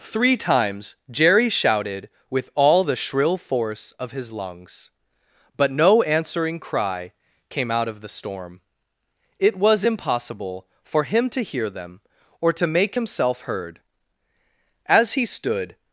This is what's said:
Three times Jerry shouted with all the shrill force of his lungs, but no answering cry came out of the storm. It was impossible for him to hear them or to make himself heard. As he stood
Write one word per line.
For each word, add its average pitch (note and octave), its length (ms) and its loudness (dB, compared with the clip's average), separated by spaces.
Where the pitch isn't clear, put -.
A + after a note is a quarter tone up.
Three B3 340 2
times G#2+ 600 -2
Jerry F3+ 360 4
shouted G#2 600 0
with C3 240 -2
all D3+ 280 6
the C#3+ 120 0
shrill C#3+ 420 0
force A2+ 640 -4
of B2 120 -8
his B2+ 200 -8
lungs, F2+ 580 -10
but C#3 160 2
no F3 300 6
answering D#3+ 580 -2
cry F#2 540 -4
came B2+ 200 -4
out A#2 180 -2
of G#2+ 140 -10
the G#2 80 -12
storm. F#2 520 -8
It G3 160 4
was G3+ 300 4
impossible A#2 800 -2
for D3+ 200 0
him A3 260 0
to B3 140 -4
hear A#2 260 -4
them F2+ 320 -12
or E3 100 2
to F3 140 0
make E3+ 300 0
himself D3 500 -2
heard. F2+ 380 -8
As A3 280 4
he B3 100 0
stood G2 500 -4